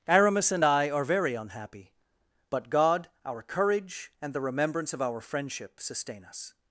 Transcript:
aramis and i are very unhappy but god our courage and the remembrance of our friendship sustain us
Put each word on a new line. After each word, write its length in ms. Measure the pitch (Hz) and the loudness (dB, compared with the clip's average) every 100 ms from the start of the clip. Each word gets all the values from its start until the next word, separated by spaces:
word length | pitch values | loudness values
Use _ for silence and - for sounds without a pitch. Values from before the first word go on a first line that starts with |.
| - | 6
aramis 440 | 180 208 202 196 | 6 6 4 0
and 140 | 185 | 4
i 300 | 151 143 147 | 4 4 2
are 120 | 143 | -2
very 300 | 135 190 160 | 0 0 0
unhappy 580 | 117 107 110 107 101 92 _ _ _ _ _ _ | -4 -8 -12 -12 -16 -20 _ _ _ _ _ _
but 180 | 131 120 | -4 0
god 400 | 151 160 175 170 _ | 4 4 2 -4 _
our 160 | 135 117 | -10 -10
courage 720 | - 175 202 208 185 - - _ | -6 0 2 2 -4 -14 -16 _
and 100 | 147 | -6
the 100 | 135 | -4
remembrance 520 | 135 131 156 160 156 | -2 0 0 0 -6
of 80 | 135 | -4
our 200 | 127 117 | -4 -4
friendship 580 | - 147 139 - 107 _ | -6 -6 -6 -10 -14 _
sustain 440 | - 123 - 104 | -10 -8 -8 -12
us 300 | 92 - - _ _ | -14 -14 -16 _ _